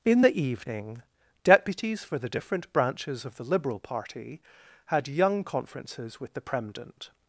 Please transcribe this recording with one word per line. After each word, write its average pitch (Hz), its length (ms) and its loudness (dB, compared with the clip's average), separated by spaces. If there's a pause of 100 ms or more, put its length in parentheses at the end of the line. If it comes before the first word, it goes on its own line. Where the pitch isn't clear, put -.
In 240 200 6
the 254 100 8
evening 117 680 -4 (420)
deputies 196 640 4
for 147 160 -6
the 117 100 -6
different - 460 -6
branches 131 520 -2
of 120 120 -12
the 123 80 -10
Liberal 139 340 -2
party 120 600 -10 (460)
had 151 200 0
young 190 380 0
conferences - 760 -8
with 123 140 -12
the 131 80 -6
premdent. 113 720 -8 (180)